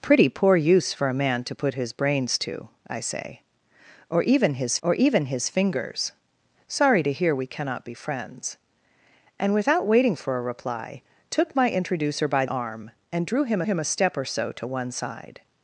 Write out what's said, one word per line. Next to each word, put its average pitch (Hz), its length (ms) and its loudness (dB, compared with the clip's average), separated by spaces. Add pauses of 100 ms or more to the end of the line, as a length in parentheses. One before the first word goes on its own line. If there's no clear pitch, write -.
Pretty 190 280 6
poor 190 260 4
use 170 380 4
for 143 140 -2
a 131 60 0
man 131 300 0
to 127 120 -8
put 135 200 -2
his 123 180 -4
brains 139 460 0
to, - 300 -8 (180)
I 120 120 -8
say, - 420 -8 (680)
or 170 140 0
even 233 320 2
his 123 260 -4
or - 140 0
even 226 320 2
his 127 220 -4
fingers. 180 680 -2 (540)
Sorry 254 360 2
to 143 100 0
hear 160 220 0
we 131 120 -4
cannot 139 380 -6
be 117 80 -10
friends." 117 640 -8 (800)
And 202 140 0
without 214 340 2
waiting 226 280 4
for 131 220 -4
a 123 40 -2
reply, 120 600 -6 (280)
took 330 260 0
my 254 140 4
introducer 156 580 0
by 135 200 2
arm 113 440 -6 (200)
and 170 140 -2
drew 262 180 0
him 220 180 0
him 175 180 0
a 156 60 -2
step - 320 0
or 135 80 -4
so 113 280 -4
to - 140 -8
one 127 240 -4
side. - 500 -10 (240)